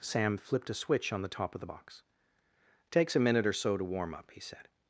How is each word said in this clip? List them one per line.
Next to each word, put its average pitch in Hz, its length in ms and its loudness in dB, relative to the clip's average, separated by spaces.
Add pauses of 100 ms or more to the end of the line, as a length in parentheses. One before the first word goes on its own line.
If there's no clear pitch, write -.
Sam 107 340 0
flipped - 340 -2
a - 20 -4
switch - 400 0
on 98 80 -2
the 95 60 -4
top - 260 -4
of - 80 -10
the 87 60 -8
box. - 400 -14 (880)
"Takes 170 260 2
a 147 40 6
minute 120 260 4
or 101 80 2
so 101 240 0
to 95 60 -2
warm 90 300 -4
up," - 180 -16
he - 100 -18
said. - 260 -16 (220)